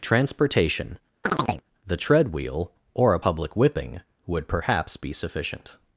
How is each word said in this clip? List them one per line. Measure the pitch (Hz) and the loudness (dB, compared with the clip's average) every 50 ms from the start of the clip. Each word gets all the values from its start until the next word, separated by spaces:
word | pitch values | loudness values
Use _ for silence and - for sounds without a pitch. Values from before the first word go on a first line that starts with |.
Transportation, | - - 117 117 139 139 - - 147 - - - 85 80 - - - - - - _ _ _ _ _ - 156 - - - - 69 _ _ _ _ _ | 2 4 4 4 4 2 0 0 0 2 4 2 2 2 0 -4 -6 -10 -12 -16 _ _ _ _ _ -2 -2 0 0 -2 -4 -4 _ _ _ _ _
the | 95 90 | -6 -6
tread | 82 - - 147 156 156 110 80 | -4 2 2 4 4 4 2 -2
wheel, | 73 67 60 64 78 87 - _ _ _ _ _ | -4 -6 -4 -4 -4 -4 -6 _ _ _ _ _
or | - 123 117 90 | 2 4 4 4
a | 85 | 4
public | - 95 82 80 80 - - | 2 0 0 0 -4 -4 0
whipping, | 101 127 147 - 80 67 62 58 - _ _ _ _ _ | 2 2 2 2 0 -6 -6 -12 -14 _ _ _ _ _
would | - 85 80 78 - | -4 -4 -4 -2 -2
perhaps | - 85 - - 120 85 78 - - | -4 -2 0 0 0 0 -2 -6 -10
be | - - 69 | -10 -8 -8
sufficient. | 78 - - 98 - 78 73 - - - _ - - _ _ _ _ | -8 -6 -8 -6 -6 -6 -6 -6 -8 -10 _ -20 -20 _ _ _ _